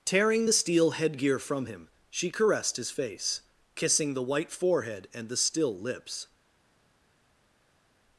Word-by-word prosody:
Tearing 220 +4 +4
the 225 - +5
steel 170 -8 +5
headgear 140 -4 0
from 135 -2 -4
him, 95 -9 -14 0.2
she 180 0 -2
caressed 220 -1 +2
his - - -5
face, - - -3 0.3
kissing 160 -3 +3
the 130 - -3
white 145 +5 -2
forehead 115 - -1
and 115 -1 -11
the 125 - -7
still 160 - +2
lips. 125 +6 -8
150 Hz, 130 wpm, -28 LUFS, 125-175 Hz, 0.3 s, the